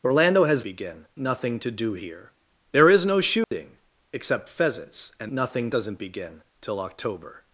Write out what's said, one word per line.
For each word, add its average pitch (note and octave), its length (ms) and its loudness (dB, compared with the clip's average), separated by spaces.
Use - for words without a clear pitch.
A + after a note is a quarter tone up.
Orlando E3 420 4
has C#3+ 200 0
begin F#2 420 -10
nothing B2 400 -2
to A#2+ 100 -4
do A2 220 -4
here. F2+ 400 -12
There D#3 180 8
is G3 160 4
no G3 140 2
shooting, - 580 0
except - 360 -2
pheasants, - 720 -4
and A2+ 120 -10
nothing B2+ 400 -4
doesn't G#2+ 280 -4
begin F#2 420 -12
till G#2 180 -6
October. F#2 640 -10